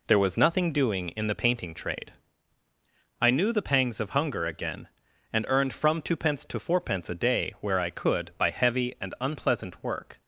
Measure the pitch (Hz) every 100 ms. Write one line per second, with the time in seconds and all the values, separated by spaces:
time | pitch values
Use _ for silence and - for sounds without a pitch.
0 | - 107 95 113 143 190 175 147 127 95
1 | 90 - 107 104 120 120 85 80 - 71
2 | - - _ _ _ _ _ _ _ _
3 | _ _ 120 131 208 214 - 135 127 110
4 | 104 139 160 107 82 82 82 82 98 _
5 | _ _ _ 113 110 135 139 - 151 160
6 | - 170 156 147 - 117 - 135 - 95
7 | - 85 120 113 82 - 104 95 87 -
8 | 170 92 87 - 87 - 123 123 123 -
9 | 95 - 131 156 143 120 92 - 127 98
10 | - -